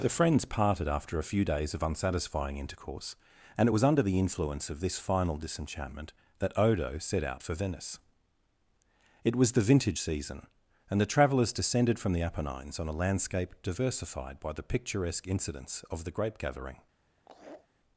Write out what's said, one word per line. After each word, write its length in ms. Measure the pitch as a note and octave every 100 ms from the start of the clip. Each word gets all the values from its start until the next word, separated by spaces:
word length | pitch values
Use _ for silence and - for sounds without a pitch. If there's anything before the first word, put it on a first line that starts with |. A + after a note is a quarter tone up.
The 80 | B2+
friends 360 | - E3+ C#3+
parted 420 | - - G#2 F#2 D2+
after 320 | C#2+ - D#2+
a 40 |
few 220 | - G2
days 300 | F2 D2+ D2+
of 80 | D#2+
unsatisfying 720 | D#2+ D#2+ F#2+ F2+ - D#2 C#2 C#2+
intercourse; 580 | C2+ - - C#2 - - _ - -
and 140 | - A2+
it 40 |
was 120 | A2
under 180 | C3+ D3+
the 160 | G2+ F#2
influence 520 | F#2+ - D2+ C#2+ -
of 100 | D2+
this 180 | F2+ -
final 380 | - F#2+ F2+
disenchantment 800 | D#2 D#2+ - D2 - C#2 C#2+ D#2 _ _ _
that 180 | F#2+ -
Odo 420 | A2 G#2 C2+ D2
set 260 | - F#2+
out 180 | C#2+ C2
for 140 | - D#2+
Venice. 420 | G2 D#2+ - - _ _ _ _ _ _ _ _ _ _ _ _
It 120 | A#2 A#2+
was 180 | B2
the 140 | A#2+ G#2
vintage 320 | C#3 G#2+ E2
season, 500 | - D2+ C#2 - - _ _ _ _
and 100 | G2+
the 140 | G#2
travellers 400 | D3 C#3+ C3+ A#2
descended 440 | - - B2 A#2+ A2+
from 140 | -
the 120 | F2
Apennines 540 | E2+ - D2 C2 C#2+ -
on 120 | D#2+
a 120 | D#2
landscape 540 | F2+ G2 - F#2+ F2+ -
diversified 760 | - F2 B2+ - F2+ C#2+ C2+ C#2
by 140 | D#2
the 180 | D2+ -
picturesque 580 | B2+ B2+ G2+ F2 - F#2
incidents 540 | F#2+ - C#2+ C2 - -
of 140 | E2
the 80 | E2
grape 280 | F2+ A2 -
gathering. 420 | C#2+ C2 C2 C2+ _ _ _ _ - - - D4+ _ _ _